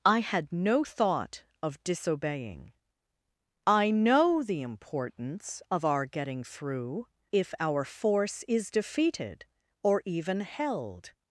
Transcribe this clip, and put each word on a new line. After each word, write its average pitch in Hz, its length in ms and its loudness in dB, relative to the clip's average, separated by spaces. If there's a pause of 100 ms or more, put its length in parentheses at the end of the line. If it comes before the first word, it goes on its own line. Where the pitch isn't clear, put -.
"I 220 180 6
had 175 300 -2
no 202 320 2
thought 180 600 -2 (180)
of 147 220 -6
disobeying. 143 880 -4 (920)
I 208 240 6
know 277 500 6
the 190 220 -2
importance 123 1040 -6
of 170 160 0
our 143 220 2
getting 135 360 -6
through, 135 640 -6 (240)
if 190 280 2
our 147 260 0
force 202 640 0
is 226 240 0
defeated, 214 720 -2 (380)
or 202 220 4
even 180 360 -2
held. 156 680 -6 (200)